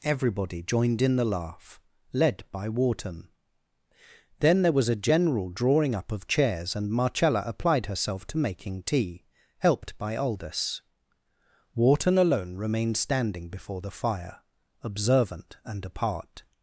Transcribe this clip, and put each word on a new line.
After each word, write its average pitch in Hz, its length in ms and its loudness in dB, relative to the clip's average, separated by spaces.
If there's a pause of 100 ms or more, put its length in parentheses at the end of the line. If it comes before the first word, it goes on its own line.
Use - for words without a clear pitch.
Everybody 101 600 -2
joined 117 380 2
in 131 140 2
the 123 100 2
laugh, 87 540 -6 (320)
led 131 400 2
by 101 180 -6
Wharton. 110 600 -2 (1080)
Then 180 240 6
there 175 80 6
was 135 180 4
a 120 60 2
general 139 540 2
drawing 131 440 2
up 98 180 -4
of 104 160 -6
chairs, 92 480 0
and 104 160 -2
Marcella 123 540 2
applied 123 400 0
herself 98 420 -2
to - 100 -4
making 95 460 -4
tea, 92 400 -2 (360)
helped - 400 2
by 107 160 -4
Aldous. 110 680 -2 (920)
Wharton 143 420 4
alone 117 380 2
remained 110 400 -2
standing 107 540 -2
before 95 320 -8
the 95 100 -8
fire, 92 520 -6 (400)
observant 107 840 0
and 104 200 -8
apart. - 580 -6 (200)